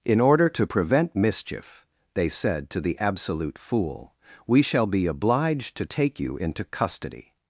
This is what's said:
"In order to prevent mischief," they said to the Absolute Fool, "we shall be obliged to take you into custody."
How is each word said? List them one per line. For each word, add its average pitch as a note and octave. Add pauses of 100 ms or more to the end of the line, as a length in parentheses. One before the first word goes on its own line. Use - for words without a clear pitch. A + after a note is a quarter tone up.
"In A2
order D3+
to A#2
prevent A2
mischief," - (300)
they F2
said D#2
to -
the E2
Absolute F2+
Fool, D2+ (320)
"we C3
shall A#2
be F#2+
obliged A#2+
to G2+
take -
you C2+
into E2+
custody." - (180)